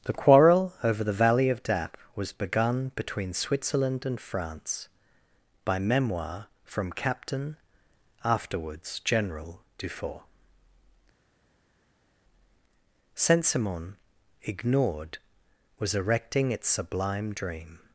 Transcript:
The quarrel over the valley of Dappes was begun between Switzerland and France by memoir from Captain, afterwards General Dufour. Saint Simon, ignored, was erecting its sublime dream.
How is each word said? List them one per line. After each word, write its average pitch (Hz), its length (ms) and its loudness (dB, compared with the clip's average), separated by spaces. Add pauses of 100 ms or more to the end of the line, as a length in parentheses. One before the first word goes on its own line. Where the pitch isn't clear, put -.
The - 100 -4
quarrel 170 600 8 (100)
over 110 200 2
the 104 100 0
valley 117 360 4
of 120 120 -2
Dappes 85 380 -4 (160)
was 98 180 -6
begun 120 640 0
between 92 380 -6
Switzerland 131 720 -2
and 127 140 -4
France - 680 -8 (760)
by 95 140 0
memoir 98 720 -2 (160)
from 92 280 -4
Captain, 139 680 -6 (680)
afterwards 82 760 -2
General 87 600 -4 (160)
Dufour. - 460 -8 (3000)
Saint 170 320 2
Simon, 95 500 -2 (460)
ignored, 101 760 -2 (600)
was 101 140 -2
erecting 117 580 0
its - 160 -6
sublime 98 640 -4
dream. 82 480 -10 (160)